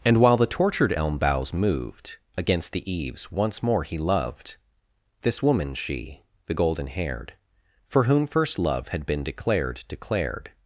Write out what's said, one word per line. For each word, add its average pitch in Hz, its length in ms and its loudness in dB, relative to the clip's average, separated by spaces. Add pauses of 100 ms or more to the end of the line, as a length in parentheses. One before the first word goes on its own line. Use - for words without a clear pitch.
And 117 140 6
while 120 200 8
the 117 100 4
tortured - 480 0
elm 76 240 0
boughs 69 340 0
moved 80 640 -2 (200)
Against 87 340 0
the 92 180 -6
eaves, 73 440 -6
once 104 300 -2
more 117 200 0
he - 160 -6
loved 78 580 -2 (680)
This 120 200 0
woman, 90 320 2
she, - 480 -8 (240)
the 85 80 -4
golden 80 340 0
haired, 67 460 -6 (520)
For 135 200 2
whom 143 220 2
first 160 320 0
love 69 300 0
had 76 180 -4
been 73 160 -2
declared 67 640 -4
declared. - 640 -6 (140)